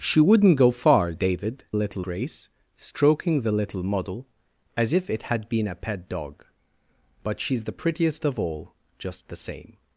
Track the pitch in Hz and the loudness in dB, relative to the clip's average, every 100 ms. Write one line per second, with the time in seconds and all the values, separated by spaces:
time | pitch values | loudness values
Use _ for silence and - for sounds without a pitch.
0 | - 156 156 220 196 135 127 123 156 123 | 2 4 6 8 6 6 4 4 4 4
1 | 87 85 95 90 104 131 _ 104 104 98 | 2 0 -2 0 -4 -8 _ -2 -2 -4
2 | 90 87 139 - - _ _ _ - - | -6 -6 -6 -8 -10 _ _ _ -14 2
3 | 147 156 175 156 113 104 101 95 92 101 | 2 2 0 0 0 0 -2 -4 -2 -2
4 | 90 101 131 _ _ _ _ - 113 170 | -4 -8 -12 _ _ _ _ -4 0 0
5 | 185 - - 117 110 113 104 87 - 101 | -2 -6 -2 -4 -2 -2 -2 -6 -8 -8
6 | 90 90 73 67 _ _ _ _ _ _ | -6 -6 -6 -12 _ _ _ _ _ _
7 | _ _ 107 107 - 123 110 - 170 160 | _ _ -6 -6 -4 -4 -4 -4 -4 0
8 | 165 - 147 123 87 78 - _ _ _ | -2 0 -4 -2 -4 -4 -12 _ _ _
9 | 92 - - - - 71 78 101 _ | -8 -8 -10 -8 -6 -8 -16 _ _